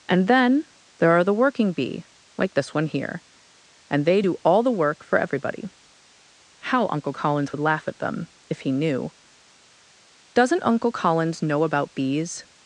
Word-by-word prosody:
And 185 +1 +3
then 260 +4 +5 0.3
there 165 - +6
are 170 +1 +6
the 200 +3 +2
working 235 -4 +2
bee, - - -5 0.3
like 195 -1 -1
this 140 -1 -2
one 150 +1 0
here, 140 -3 -6 0.7
and 145 0 0
they 185 +4 +4
do 185 -5 0
all 220 +4 +5
the 265 - +2
work 155 -7 -1
for - - +2
everybody. - - -4 0.9
How 255 -3 +1
Uncle 140 -2 -4
Collins 145 -1 -2
would 140 - -7
laugh 155 0 0
at - - -7
them, 180 -7 -6 0.2
if 160 -2 -6
he 140 - -3
knew!" 140 0 -2 1.2
"Doesn't 255 +9 +3
Uncle 230 +1 +2
Collins 165 -3 0
know 150 -1 +1
about 145 -3 -1
bees?" 145 +5 -4
165 Hz, 165 wpm, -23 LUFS, 145-220 Hz, 1.2 s, there